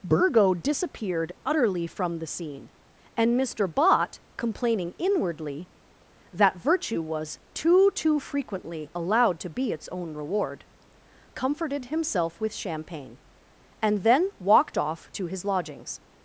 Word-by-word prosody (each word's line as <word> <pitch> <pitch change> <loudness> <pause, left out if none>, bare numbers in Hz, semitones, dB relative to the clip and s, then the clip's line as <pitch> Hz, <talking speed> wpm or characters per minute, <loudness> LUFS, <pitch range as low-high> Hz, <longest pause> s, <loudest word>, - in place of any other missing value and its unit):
Burgo 205 - +5
disappeared 185 - -2
utterly 235 - +2
from 170 0 -3
the 165 0 -7
scene, 150 -4 -8 0.4
and 235 +1 +3
Mister 235 -6 0
Bott, 290 - +3 0.2
complaining 225 -6 -2
inwardly 170 - -2 0.6
that 190 0 +4
virtue 260 - +1
was 155 -1 -5 0.2
too 370 +5 +6
too 310 -1 +2
frequently 180 - -6
allowed 185 +1 +3
to 180 - -6
be 255 +8 -2
its 155 - -7
own 175 -4 -7
reward, 155 +8 -3 0.7
comforted 285 -1 -2
himself 200 - -1
with 220 0 -2
champagne, 155 - -7 0.6
and 210 -3 +1
then 280 - +5
walked 205 +10 +5
off 155 +2 -3
to 185 -3 -4
his 190 +1 -6
lodgings. 180 -7 -3
195 Hz, 125 wpm, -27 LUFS, 165-260 Hz, 0.7 s, too